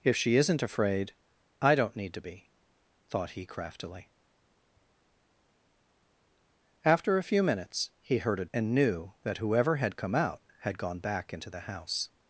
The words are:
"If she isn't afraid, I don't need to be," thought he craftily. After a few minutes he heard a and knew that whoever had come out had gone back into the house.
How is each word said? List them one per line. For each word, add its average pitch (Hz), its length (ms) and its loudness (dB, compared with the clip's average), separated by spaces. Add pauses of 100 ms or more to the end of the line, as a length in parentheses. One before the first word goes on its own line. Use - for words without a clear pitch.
"If 123 140 4
she 117 180 4
isn't 147 280 4
afraid, 98 500 0 (480)
I 143 140 6
don't 120 200 0
need 98 200 -8
to - 60 -8
be," 90 280 -14 (580)
thought 92 240 -4
he 92 140 -10
craftily. 87 640 -12 (2750)
After 170 360 4
a 180 40 -4
few 196 200 2
minutes 107 560 -2
he - 180 0
heard 107 220 0
a 92 120 -2
and 113 220 0
knew 95 380 0 (100)
that 104 160 -4
whoever 120 380 2
had 123 200 -2
come 101 200 -2
out 135 260 -2 (200)
had 98 160 -4
gone 87 200 -6
back 98 340 -6
into 87 180 -10
the 90 200 -12
house. 85 400 -8 (200)